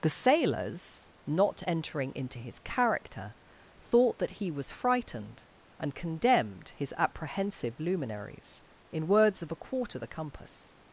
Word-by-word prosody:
The 160 - +4
sailors, 260 - +3 0.2
not 185 +8 +3
entering 155 -6 -2
into 130 -2 -5
his 120 0 -8
character, 235 -1 -1 0.5
thought 240 0 +5
that 205 - -3
he 180 - -1
was 140 -3 -1
frightened, 130 - -1 0.3
and 145 -4 -3
condemned 160 - +2
his 140 -2 -2
apprehensive 160 - 0
luminaries, 140 - -3 0.3
in 155 0 -3
words 210 0 +6
of 165 - -9
a - - -4
quarter 255 +5 -4
the - - -8
compass. 155 -3 -8
160 Hz, 130 wpm, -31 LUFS, 135-215 Hz, 0.5 s, words